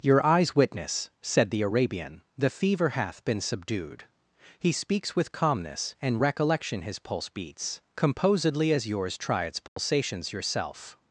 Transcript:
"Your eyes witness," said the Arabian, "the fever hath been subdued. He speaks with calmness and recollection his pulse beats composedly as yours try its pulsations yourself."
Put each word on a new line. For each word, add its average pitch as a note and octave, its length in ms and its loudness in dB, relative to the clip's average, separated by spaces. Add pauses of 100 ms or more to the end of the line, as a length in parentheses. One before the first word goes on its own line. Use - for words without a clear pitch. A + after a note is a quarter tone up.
"Your C#3 220 8
eyes E3 300 4
witness," - 560 2 (100)
said A2 300 2
the G#2+ 100 0
Arabian, G2+ 600 -2 (120)
"the C3 140 0
fever F3+ 400 2
hath G#2+ 340 -4
been A2 160 0
subdued. F2 640 -6 (520)
He F3 140 2
speaks - 440 -2
with E3+ 160 0
calmness F2+ 720 -2
and B2 200 0
recollection C#3+ 640 0
his G2+ 160 -8
pulse - 300 -6
beats - 520 -10 (140)
composedly D#3+ 760 2
as B2+ 160 0
yours G2 300 -4
try F#2+ 280 -2
its E2 140 -8
pulsations - 720 -4
yourself." - 680 -6 (120)